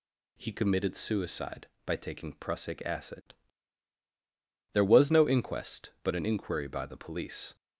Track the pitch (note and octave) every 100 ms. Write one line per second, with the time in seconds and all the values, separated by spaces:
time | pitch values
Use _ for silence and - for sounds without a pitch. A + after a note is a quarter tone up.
0 | _ _ _ _ - - G2+ F#2+ F#2 -
1 | - G#2+ F2 - - - - _ - E2+
2 | - D2+ D#2 - - E2 - E2 - D#2+
3 | - - _ - _ _ _ _ _ _
4 | _ _ _ _ _ _ _ G#2 G2 A#2
5 | C#3+ D#3+ D3+ C3 - A#1 - - - _
6 | - E2+ F2 A2 - D#2+ C#2 C#2 C#2 -
7 | - E2 D#2+ - - - _